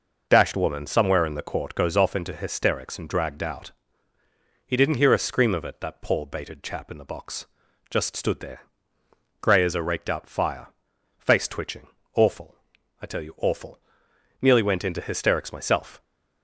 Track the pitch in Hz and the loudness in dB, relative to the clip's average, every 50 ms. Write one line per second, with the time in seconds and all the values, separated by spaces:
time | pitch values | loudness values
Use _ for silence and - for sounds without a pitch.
0 | _ _ _ _ _ _ 123 113 98 - - 98 90 82 73 73 73 - - 117 | _ _ _ _ _ _ 6 6 6 4 0 0 0 0 -2 -4 -8 0 2 2
1 | 104 98 95 90 85 78 76 73 - - - 82 73 - - - 90 85 80 98 | 4 4 4 2 2 0 -2 -6 -8 -4 -4 -4 -4 -4 -2 -2 -2 0 2 2
2 | 98 - - 98 82 92 80 - 101 92 - - - 104 78 67 65 - - - | 2 2 0 -4 -6 -6 -8 -8 -8 -8 -6 -2 0 0 0 -2 -8 -12 -12 -12
3 | 87 78 - 90 82 78 73 78 82 82 71 65 - - _ _ _ _ _ _ | -10 -4 -4 -2 -2 -4 -4 -6 -6 -6 -6 -8 -14 -20 _ _ _ _ _ _
4 | _ _ _ _ _ _ _ _ _ _ _ _ _ _ 127 123 135 147 151 120 | _ _ _ _ _ _ _ _ _ _ _ _ _ _ 2 2 2 2 4 4
5 | 143 135 117 101 - - - - 123 113 95 82 73 73 - _ - 80 - _ | 4 4 4 4 2 -2 0 2 2 2 2 -2 -4 -8 -10 _ -10 -10 -10 _
6 | - - 95 78 76 71 76 76 73 - 80 71 - - - 80 78 - 85 76 | -2 -2 -2 -2 -2 -6 -8 -10 -10 -10 -14 -14 -10 -8 -8 -8 -10 -12 -14 -14
7 | 71 - 80 78 - - - - - _ _ _ _ _ _ _ _ _ - 107 | -10 -10 -10 -12 -10 -12 -14 -14 -14 _ _ _ _ _ _ _ _ _ -2 -2
8 | - - - - - 113 92 - - 69 65 - - _ _ _ _ _ _ _ | -2 -2 -8 -4 -2 -2 -2 -2 -6 -14 -14 -16 -18 _ _ _ _ _ _ _
9 | _ _ _ _ _ _ _ _ - 110 104 95 90 87 82 87 82 85 85 85 | _ _ _ _ _ _ _ _ 2 4 4 6 4 2 0 -2 -2 -2 -4 -4
10 | _ - 85 78 - - - - 90 76 69 65 - - _ _ _ _ _ _ | _ -4 -4 -4 -6 -6 -2 -2 -2 -2 -2 -8 -14 -20 _ _ _ _ _ _
11 | _ _ _ _ _ - 120 95 - - - - 78 - - 73 - - _ _ | _ _ _ _ _ 4 4 4 2 -4 -6 -6 -8 -8 -10 -14 -16 -20 _ _
12 | _ _ _ - 113 104 - - 80 - _ _ _ _ _ _ _ _ _ _ | _ _ _ 4 4 4 4 -2 -18 -18 _ _ _ _ _ _ _ _ _ _
13 | - - - 90 78 76 - - - 95 85 - - - - _ _ _ _ _ | -12 -8 -8 -8 -8 -8 -8 -2 0 0 0 -2 -6 -16 -16 _ _ _ _ _
14 | _ _ _ _ _ _ _ _ - 131 127 117 104 101 95 87 - 95 85 90 | _ _ _ _ _ _ _ _ 4 4 4 4 4 2 0 0 -2 -4 -4 -4
15 | - - 92 - - 110 90 78 - - - 73 - - 110 82 - - - - | -6 -6 -8 0 0 2 0 0 -2 -8 -12 -10 0 0 0 0 0 -10 -20 -20
16 | _ _ _ _ _ _ _ _ | _ _ _ _ _ _ _ _